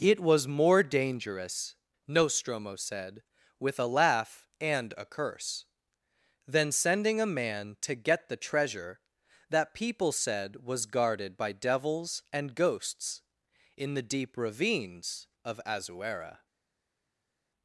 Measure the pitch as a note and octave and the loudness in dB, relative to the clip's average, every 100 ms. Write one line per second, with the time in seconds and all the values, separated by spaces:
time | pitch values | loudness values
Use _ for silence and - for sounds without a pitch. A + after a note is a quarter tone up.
0 | F#3 G#3+ E3+ D3+ C3 C#3+ E3 F#3+ D3+ C#3 | 6 6 8 6 6 4 6 6 6 2
1 | C3+ B2+ G#2+ F#2+ F2+ - - - _ _ | 0 -4 -6 -8 -6 -8 -8 -12 _ _
2 | - D#3 D#3 - - A2+ G#2 F#2+ - G2+ | 0 2 4 2 -4 -6 -8 -8 -8 -6
3 | F#2 G#2 _ _ _ _ C3+ - B2 C3 | -8 -12 _ _ _ _ -4 0 0 4
4 | D#3+ A#2 A2+ - _ _ D#3 C#3+ A2+ - | 4 4 -2 -14 _ _ -2 -2 -2 -10
5 | G2+ - C3+ - - - - _ _ _ | -12 -6 -6 -6 -10 -10 -14 _ _ _
6 | _ _ _ _ - D3+ D3+ - E3+ G3 | _ _ _ _ 0 2 2 2 2 2
7 | G#3+ A3 A3 C#3+ A#2 G#2 G#2 G#2 - B2+ | 2 0 0 0 -2 -4 -8 -8 -6 -4
8 | C3 E3+ - B2 - D3+ C#3+ G#2+ F2 F#2 | 2 0 0 -10 -2 0 0 -4 -10 -14
9 | _ _ _ _ _ D#3 D#3 - A3+ A3+ | _ _ _ _ _ 0 0 -4 -4 0
10 | E3+ - - G#2 G2 A#2 B2 B2+ A2 B2+ | 0 0 -2 -2 -6 -10 -6 -4 -2 2
11 | A#2 G#2 G2 F#2 G#2+ G2 B2 C3 D3 D#3+ | 2 2 -6 -4 -4 -2 0 0 0 -4
12 | E3+ - _ D3 C#3+ A#2 F3 A2+ - - | -4 -10 _ -6 -6 0 0 2 -6 -8
13 | - - _ _ _ _ _ - C#3 C#3 | -10 -10 _ _ _ _ _ -8 -4 -4
14 | A2+ C3+ B2+ - A2+ G#2+ G#3 G3 F#2+ F2 | -2 -2 -2 -2 -4 0 0 0 -4 -10
15 | - - - _ A#2+ G#2+ G#2+ G#2 F#2 F2+ | -12 -12 -16 _ -10 -8 -4 -6 -6 -8
16 | G#2+ F#2+ E2 D#2 _ _ _ _ _ _ | -6 -6 -10 -16 _ _ _ _ _ _
17 | _ _ _ _ _ _ | _ _ _ _ _ _